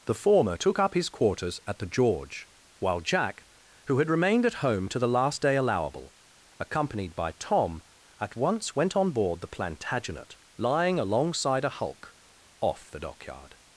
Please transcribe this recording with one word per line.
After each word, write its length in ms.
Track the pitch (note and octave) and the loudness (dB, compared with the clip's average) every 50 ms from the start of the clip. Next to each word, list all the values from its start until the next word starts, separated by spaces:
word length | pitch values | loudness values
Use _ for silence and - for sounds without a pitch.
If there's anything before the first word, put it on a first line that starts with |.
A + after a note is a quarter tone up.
| - | -2
The 100 | - A2 | -2 -4
former 420 | - - G3+ G#3 F#3+ C#3 G2 F2 | 0 4 6 6 6 6 4 0
took 240 | - - F#3+ - - | 2 2 2 2 4
up 140 | G3 F#3+ - | 0 2 2
his 160 | F3+ F3 - | 0 -2 -2
quarters 500 | - - B2+ G#2 F2+ - F#2 F2+ - - - | 0 2 2 2 2 2 -4 -6 -6 -6 -8
at 120 | - G2+ - | -8 -6 -6
the 60 | G#2 | -6
"George," 600 | E2+ - B2+ B2+ A#2 F#2 D2 C2+ C#2 - - - - - - - - - - | -2 2 2 4 4 2 0 -4 -10 -14 -16 -16 -18 -20 -20 -20 -20 -10 -2
while 220 | G2+ F#2 F2 F2 | 0 0 0 0
Jack, 440 | E2+ - F#3 F#3 C3+ G2 - - - - - - - - - - - | -2 -2 0 0 0 -2 -4 -10 -20 -20 -20 -20 -20 -20 -20 -14 -2
who 120 | - C#3 B2+ | 0 2 2
had 100 | D#3+ D#3+ | 2 2
remained 360 | E3 E3 E3+ G3 G#3+ A#3+ A#3+ | 2 2 4 4 4 4 2
at 200 | A#3+ - - - | 2 0 0 0
home 220 | C3 A2 F#2+ F#2+ F#2+ | 2 2 2 -2 -2
to 100 | - B2 | -2 0
the 100 | B2 A#2+ | 0 2
last 320 | B2 B2 C3 D3 C#3+ - | 4 2 2 2 0 0
day 160 | - C#3+ C3+ | 2 2 2
allowable, 560 | C3+ C3 B2 G#2 F2+ D#2+ C#2+ C#2 C2 C2 - - - - - - - - - - - | 4 2 2 0 0 -2 -4 -6 -10 -16 -16 -20 -20 -20 -20 -20 -20 -20 -20 -12 -12
accompanied 560 | - - - D#3 D3+ C#3 - G#2 F#2+ E2+ - | -10 -4 -2 -2 -2 -2 -2 -6 -6 -6 -4
by 180 | - E2+ E2 - | -4 -4 -4 -4
Tom, 500 | - - - G#3+ F#3 A#2 E2+ E2 D#2+ - - - - - - - - | -8 -4 0 2 2 2 0 -2 -8 -14 -18 -20 -20 -20 -20 -10 -8
at 160 | A2 G2+ - | -8 -8 -2
once 400 | A2+ B2+ E3+ A3 A3 - - - | 0 0 0 0 -2 -4 -4 -2
went 200 | C#3 D#3+ F#3+ - | 0 0 2 2
on 160 | G3 F#3+ F#3+ | 2 0 2
board 300 | C#3+ A#2 G#2 F2+ E2+ E2+ | 2 2 0 0 0 -4
the 140 | - - - | -8 -12 -8
Plantagenet, 800 | - G2+ F2 D#2+ - - - C3+ B2 - - E2 C#2+ - - - - - - - | -6 -6 -6 -6 -8 -6 -4 -4 -4 -4 -6 -10 -10 -14 -16 -20 -20 -20 -20 -8
lying 440 | - G#2+ A#2+ C#3 D#3+ F3 F3+ F#3 E3 | -4 -2 0 2 2 2 2 2 0
alongside 640 | A2 F#2+ G#2 A#2+ D3 F3 E3 - - C#3 C3 C3 C#3 | 0 2 2 2 2 0 -2 -2 0 0 0 0 0
a 140 | C3+ - | -2 -4
hulk 360 | - G#2+ D2+ - - - - - - - - - - - - - - | -4 -6 -6 -6 -10 -18 -20 -20 -20 -20 -20 -20 -20 -20 -20 -8 -2
off 320 | - F#2 C#2 - - - | -2 -2 -2 -4 -12 -14
the 80 | - D2 | -12 -10
dockyard. 560 | D2+ C#2+ B1 - - - C2 C2+ C2+ C2+ - - - - - | -10 -10 -12 -12 -14 -14 -14 -14 -16 -20 -20 -20 -20 -20 -20